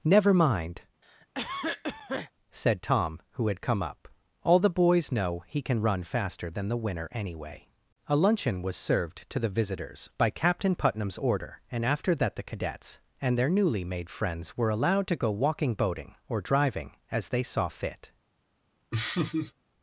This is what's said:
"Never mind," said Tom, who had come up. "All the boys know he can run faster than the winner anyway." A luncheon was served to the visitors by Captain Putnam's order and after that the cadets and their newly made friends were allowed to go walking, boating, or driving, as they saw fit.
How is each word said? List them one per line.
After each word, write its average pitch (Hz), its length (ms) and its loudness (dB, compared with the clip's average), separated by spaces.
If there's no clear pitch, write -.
"Never 190 300 6
mind," 107 480 2
said 107 320 0
Tom, 85 380 0
who 110 160 -2
had 98 120 -2
come 107 220 -2
up. - 260 -8
"All 175 160 6
the 190 100 4
boys 175 420 2
know 90 340 -2
he 147 160 -4
can 117 200 0
run 101 200 2
faster 101 480 -4
than 98 200 -4
the 120 80 -2
winner 90 340 -4
anyway." 85 560 -8
A 147 80 2
luncheon 156 460 2
was 92 160 -2
served - 520 -2
to - 100 -4
the 110 100 0
visitors 92 680 -2
by 113 120 4
Captain 180 440 2
Putnam's 107 440 0
order 98 520 -2
and 120 140 -2
after 147 320 0
that 120 200 0
the - 80 -8
cadets - 560 -8
and 123 180 0
their 127 120 2
newly 170 340 2
made 87 260 -4
friends 85 460 -4
were 113 140 2
allowed 165 380 2
to 165 100 0
go 110 140 0
walking, 131 420 0
boating, 85 420 -2
or 113 100 0
driving, 135 560 0
as 110 160 -2
they 123 160 0
saw 95 240 0
fit. - 440 -8